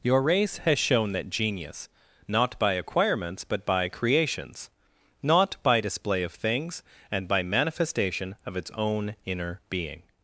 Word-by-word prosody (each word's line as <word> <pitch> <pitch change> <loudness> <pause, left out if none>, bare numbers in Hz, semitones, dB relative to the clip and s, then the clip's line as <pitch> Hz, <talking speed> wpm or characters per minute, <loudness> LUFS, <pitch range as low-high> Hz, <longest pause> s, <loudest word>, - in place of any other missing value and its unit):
Your 130 +2 +5
race 185 +8 +2
has 155 -5 +3
shown 110 -6 +3
that 95 - -4
genius, 100 -9 -3 0.4
not 120 +4 +2
by 100 -2 +3
acquirements, 90 0 0
but 100 0 -4
by 95 -2 +2
creations; 135 - 0 0.5
not 175 +7 +4
by 125 -4 +5
display 100 -2 -2
of 85 - -5
things, 130 +10 -2 0.3
and 95 -3 -2
by 95 0 +3
manifestation 105 - 0
of 95 - -7
its 90 - -6
own 105 -1 -2
inner 90 -1 -5
being. 85 -5 -5
105 Hz, 145 wpm, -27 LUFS, 95-130 Hz, 0.5 s, Your